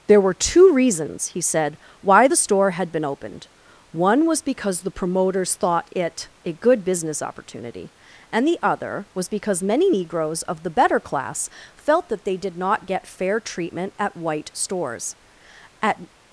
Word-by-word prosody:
There 210 -1 +9
were 190 -1 +2
two 355 - +7
reasons, 245 - +1
he 180 - -8
said, 155 -2 +1 0.2
why 195 +6 +8
the 340 +6 +4
store 195 -7 +4
had 180 -1 -5
been 160 -2 -3
opened; 140 0 -9 0.4
one 205 - +3
was 320 -3 +1
because 200 - -3
the 195 - -5
promoters 185 0 0
thought 170 -1 -1
it 170 -3 -5 0.2
a 175 - -5
good 220 +5 +3
business 165 -4 -2
opportunity, - - -12 0.4
and 225 +7 +1
the 340 +1 +2
other 205 - -2
was 185 -1 -4
because 205 -3 -2
many 250 - +3
Negroes 165 - -1
of 175 -2 -8
the 180 - -6
better 360 - +4
class - - -4 0.3
felt 320 +1 +1
that 220 -5 -6
they 195 -2 -1
did 185 -2 -8
not 185 -1 -1
get 190 -1 -4
fair 195 +4 -2
treatment 180 -2 -7
at 205 -3 -3
white 160 -2 -6
stores. 185 -4 -4 0.6
At - - 0
190 Hz, 170 wpm, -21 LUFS, 170-215 Hz, 0.6 s, There